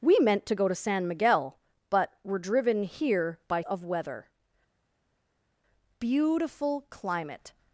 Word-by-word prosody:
We 370 +7 +7
meant 205 - +4
to 220 - +1
go 200 -1 +3
to 185 - -1
San 190 -1 -1
Miguel, 170 - +2 0.3
but 195 -2 +3
were 195 -1 -3
driven 225 +3 +2
here 180 - -1
by 170 -1 0
of 185 0 -5
weather. 175 -2 -6 1.7
Beautiful 290 +2 0
climate. 170 -6 -6
200 Hz, 125 wpm, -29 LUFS, 175-255 Hz, 1.7 s, We